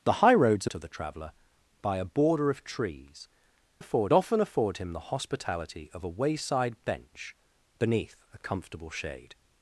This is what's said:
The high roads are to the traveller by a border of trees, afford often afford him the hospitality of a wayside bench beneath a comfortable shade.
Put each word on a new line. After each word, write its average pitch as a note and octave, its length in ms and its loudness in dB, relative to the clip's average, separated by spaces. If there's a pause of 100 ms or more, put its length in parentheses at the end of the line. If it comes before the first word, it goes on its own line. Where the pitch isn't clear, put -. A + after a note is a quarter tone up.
The A#2+ 100 4
high A#3+ 200 8
roads A2+ 320 4
are - 60 0
to F2+ 100 -6
the D#2+ 100 -12
traveller D#2 440 -10 (480)
by G2 160 0
a F#2+ 80 -2
border D3 460 2
of - 140 -6
trees, D2 640 -10 (480)
afford A2 360 2
often G3+ 280 4
afford A2 360 0
him F2+ 160 -6
the E2 60 -8 (120)
hospitality E2+ 840 -6
of D#2+ 100 -12
a F#2 60 -6
wayside B2+ 680 -2 (100)
bench - 500 -8 (440)
beneath A2+ 360 0 (180)
a - 60 -20
comfortable E2 520 -8
shade. C2 440 -10 (260)